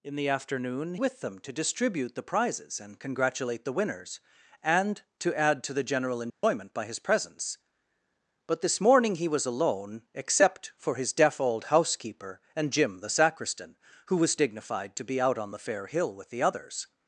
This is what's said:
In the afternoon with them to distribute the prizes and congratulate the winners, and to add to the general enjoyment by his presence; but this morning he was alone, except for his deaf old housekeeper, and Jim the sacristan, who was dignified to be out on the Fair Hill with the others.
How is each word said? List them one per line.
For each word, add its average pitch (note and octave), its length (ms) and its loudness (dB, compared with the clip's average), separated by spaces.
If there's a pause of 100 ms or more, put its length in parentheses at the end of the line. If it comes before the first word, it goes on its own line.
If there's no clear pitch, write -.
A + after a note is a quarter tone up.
In C#3+ 120 -10
the C#3+ 140 0
afternoon C3+ 640 -2
with B3+ 260 -2
them G2 200 -6
to C3+ 120 -14
distribute D#3 600 -2
the - 80 -8
prizes G3 560 -2
and G#2 200 -14
congratulate B2+ 640 -2
the C3 80 -2
winners, B2+ 480 -4 (420)
and F#3+ 380 2 (180)
to E3+ 180 0
add D3+ 280 2
to C#3+ 80 -8
the C3+ 100 0
general B2+ 380 -2
enjoyment A#2 520 -2
by A2 120 -4
his A2 160 -10
presence; G#2 560 -2 (880)
but E3 140 -2
this - 180 0
morning A3+ 380 8
he E3+ 100 -2
was D3 180 2
alone, A2+ 580 0 (120)
except - 600 2
for C#3 180 -2
his B2 160 -4
deaf D3+ 300 4
old A#2 240 0
housekeeper, A2+ 760 0 (140)
and D3+ 160 -2
Jim A#2 300 2
the G#2+ 80 -8
sacristan, D#3 680 0 (320)
who F#3 100 2
was D#3+ 200 2
dignified G#2+ 600 -2
to B2 100 -10
be C3 140 -4
out B2+ 200 2
on G2+ 140 -8
the G#2 80 -12
Fair G2+ 280 -8
Hill D3 260 -2
with G2 180 -16
the A#2+ 120 -4
others. - 460 -4 (200)